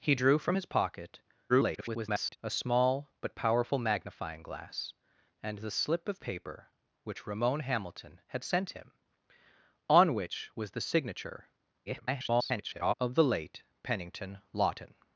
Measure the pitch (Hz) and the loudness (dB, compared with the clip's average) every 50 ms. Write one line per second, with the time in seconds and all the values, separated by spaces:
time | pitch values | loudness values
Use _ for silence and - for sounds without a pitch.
0 | - 156 139 127 127 135 143 156 - - 185 196 175 _ - 107 98 90 - - | 4 2 2 4 6 4 4 4 2 0 -2 -2 -4 _ 2 2 2 2 -4 -10
1 | 87 - - - _ _ _ _ _ _ 123 131 123 95 80 - - - 113 113 | -14 -14 -14 -20 _ _ _ _ _ _ 4 4 4 2 -2 -4 -6 -6 -4 -4
2 | 110 104 107 101 - - - _ - 110 - - - 123 123 123 127 127 131 139 | -2 -2 -2 -2 -2 -6 -10 _ -6 -6 -4 -4 -2 0 2 4 4 4 2 0
3 | 147 _ _ _ - - _ - - 113 113 120 120 - 139 131 120 113 104 98 | -4 _ _ _ -8 -8 _ -2 0 2 4 2 2 2 0 0 2 0 0 0
4 | - 98 - - 95 80 80 80 82 85 78 76 82 80 - - - - - _ | -2 -10 -10 -8 -8 -8 -8 -10 -10 -10 -10 -10 -10 -10 -10 -10 -10 -10 -14 _
5 | _ _ _ _ _ _ _ _ - 110 104 101 107 107 - - - - 160 175 | _ _ _ _ _ _ _ _ -8 -8 -6 -6 -8 -6 -4 -4 0 0 0 0
6 | _ - 190 _ - 123 95 87 _ 78 73 - - _ _ _ _ _ _ _ | _ -6 -6 _ -6 -6 -6 -6 _ -10 -12 -12 -16 _ _ _ _ _ _ _
7 | _ 110 101 - - 110 104 104 120 123 139 151 135 131 131 113 98 87 - - | _ -10 -10 -8 -8 -6 -2 0 0 0 0 -2 -2 -2 -2 -2 -2 -6 -10 -12
8 | - 76 78 - _ _ - 131 - - - 180 190 - - - - - _ _ | -16 -18 -20 -20 _ _ -8 -8 -4 0 0 0 0 -2 -10 -14 -16 -18 _ _
9 | _ _ _ _ _ _ _ _ _ _ _ _ _ _ _ _ _ - 147 170 | _ _ _ _ _ _ _ _ _ _ _ _ _ _ _ _ _ 6 8 8
10 | 185 175 123 107 90 - - - - - _ 113 107 101 - 120 - - - 123 | 8 8 4 0 -2 -4 -6 -10 -12 -10 _ -6 -6 -4 -4 -6 -4 2 2 2
11 | 139 110 92 - - 90 - - - _ _ _ _ _ _ _ _ 98 - - | 2 0 -8 -6 -8 -10 -10 -12 -16 _ _ _ _ _ _ _ _ -8 -8 -4
12 | - - 139 127 - - 117 120 - - 123 107 - - - - - 98 104 _ | -2 -4 -4 -2 0 2 2 2 4 2 -4 -4 -4 -8 -8 -2 0 0 2 _
13 | 123 123 127 156 156 135 107 85 78 - - - _ _ _ _ - - 120 98 | 0 2 4 4 4 6 4 0 -2 -8 -14 -20 _ _ _ _ -2 -2 -2 -2
14 | 87 87 - - 98 95 98 98 _ _ - 101 101 90 85 - 90 - - _ | -2 -8 -8 -10 -8 -8 -10 -14 _ _ 0 2 2 2 2 -2 -14 -16 -18 _
15 | _ _ _ | _ _ _